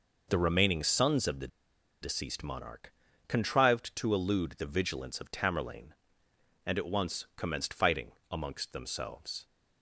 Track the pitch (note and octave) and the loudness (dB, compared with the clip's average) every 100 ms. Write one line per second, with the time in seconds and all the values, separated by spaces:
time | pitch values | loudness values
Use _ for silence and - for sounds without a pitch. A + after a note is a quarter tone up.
0 | _ _ _ F#2+ E2+ F2 G2 D#2+ - - | _ _ _ 2 4 4 4 2 0 2
1 | C3 D3 - C#2 B1 _ _ _ _ _ | 2 2 0 -4 -8 _ _ _ _ _
2 | C#2+ - - - D2+ B1+ A#1 A#1 - _ | -8 -6 -6 -8 -8 -8 -10 -14 -18 _
3 | _ _ - B2 G#2 C#3 C3 A#2+ - - | _ _ -2 0 2 6 6 4 -2 -2
4 | A#2 G2+ F#2 G2+ E2 - D2+ D#2+ F#2 C2+ | 2 2 4 2 0 -4 0 0 0 -2
5 | C2 - - - G2 E2 B1+ A1+ C2+ - | -8 -10 -10 -2 0 0 -4 -8 -16 -20
6 | _ _ _ _ _ _ - F#2 D#2+ G2+ | _ _ _ _ _ _ -2 -2 0 0
7 | F2+ - - - F2+ D2 - - F2+ D2 | 0 -4 -12 -6 -4 -2 -4 2 2 2
8 | - _ _ E2+ C#2+ C#2 - - - - | -6 _ _ -6 -6 -8 -10 -10 -8 -8
9 | - - - - - _ _ _ | -8 -10 -12 -12 -14 _ _ _